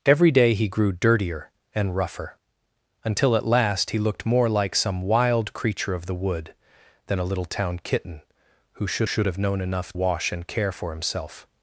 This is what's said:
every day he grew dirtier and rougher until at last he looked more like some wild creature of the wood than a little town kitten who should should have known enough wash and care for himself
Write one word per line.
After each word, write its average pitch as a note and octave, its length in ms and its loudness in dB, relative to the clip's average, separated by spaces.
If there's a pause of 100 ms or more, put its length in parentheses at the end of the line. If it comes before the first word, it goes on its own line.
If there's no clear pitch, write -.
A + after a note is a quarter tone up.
every D3+ 280 6
day A#2+ 240 6
he G#2 120 0
grew G2+ 260 2
dirtier F2+ 580 0 (240)
and G2 200 -2
rougher F2 400 -4 (680)
until A2+ 320 2
at A2 100 0
last A2+ 460 2
he A2 80 0
looked G#2+ 260 -2
more A#2+ 240 2
like G2+ 240 0
some F#2 300 -2
wild A#2 500 2
creature - 400 -2
of F2 140 -6
the F#2 80 -4
wood F2+ 400 -4 (500)
than F#2+ 140 -2
a F2+ 60 0
little F#2 200 -2
town F2+ 380 -4
kitten E2+ 380 -4 (520)
who G2+ 140 -4
should - 220 -2
should G#2 240 0
have F2+ 120 -2
known G2 220 0
enough F#2 340 -4
wash F2+ 380 0
and F2 160 -6
care G2+ 260 -2
for - 180 -6
himself D#2+ 560 -8 (160)